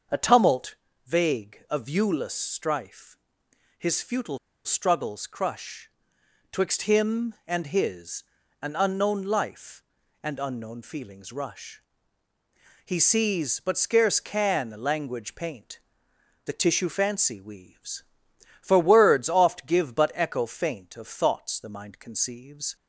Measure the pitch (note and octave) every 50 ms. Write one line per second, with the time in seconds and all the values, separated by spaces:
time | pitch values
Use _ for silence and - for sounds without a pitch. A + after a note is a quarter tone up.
0 | _ _ D3 D3 - - A#3 A#3+ G#3+ E3 C3 B2+ - - - _ _ _ _ _
1 | _ B2+ D3+ E3+ F3 D#3+ C#3+ A#2 G2+ G#2 - - - _ D3 C#3+ A2 B2+ D3 F#3
2 | A3 G#3 F3 C#3 A#2+ G2+ - - - - - - - D#3+ D3+ C3+ G#2 - - -
3 | - - - _ _ _ _ _ _ _ _ _ _ _ _ _ - E3+ E3 -
4 | - - A#3 C4 A#3 - C#3+ B2+ _ _ _ _ _ - - - - F#3 F3 D3
5 | C3+ A2 G#2 - - - - - G3 D#3+ A2 - - - - - - _ _ _
6 | _ _ _ _ _ _ _ _ _ _ - - F#3+ F3+ - - - G#3+ G#3 G#3+
7 | G#3+ G#3+ A3 A#3 A#3 A#3 A3 _ _ - F3 F3 E3 C#3+ D#3 G3 E3 A2 F#2 F2
8 | F2 - - - _ _ _ _ _ _ _ _ - D3 D3+ D#3+ G3 F#3+ F#3+ G3
9 | G3+ G#3 G#3 G3+ F#3+ G3 G#3+ G#3 D#3 G2+ - - - - - - _ _ _ _
10 | _ _ _ _ - D3+ D3 C3 C#3 C3+ B2+ A#2 A2+ A2 A#2 A#2+ A2+ - - D3
11 | B2 G2 G2 G2 G2+ - A2+ C#3 C#3 A#2 G2+ - - - - - _ _ _ _
12 | _ _ _ _ _ _ _ _ _ _ _ _ _ - - _ _ - F3+ E3
13 | - - - A3+ A3+ G#3+ G3+ F3 D3+ B2 - - _ F#3+ F3+ - - - - A3+
14 | A3+ G#3 - - - - - G#3+ G#3 G3+ F#3 D3+ B2+ A2+ G#2+ G#2 A#2+ C#3 D#3 D#3
15 | D3 B2+ B2 A#2+ G#2 - _ - E3+ E3+ D3 A2 _ _ - - _ _ _ _
16 | _ _ _ _ _ _ _ _ _ - C3+ - - E3+ D3+ - F#3 E3 - -
17 | G3 G3+ G#3 F#3+ - - A2+ G2 F#2+ G#2+ G#2 F#2+ F#2 - - _ _ - - -
18 | _ _ _ _ _ _ _ _ - _ - - _ - F#3+ F#3 D#3+ E3+ G#3+ A3+
19 | G#3+ F#3 D3 C3 A#2 D3+ E3 F#3 F3+ E3 - - - - E3 F3+ E3+ C3 A2+ -
20 | D3+ D#3 - - E3+ D#3+ - C3+ A#2+ A2+ - - F3+ D#3+ B2 G2 F#2 _ - A2+
21 | A2 - - - E3+ D3+ A#2 - _ - - - - G#2+ G#2 - - G#2 G2+ _
22 | - A#2+ A2 - - B2+ A#2+ A#2+ B2+ C#3 D3 D3 C#3+ - - _ _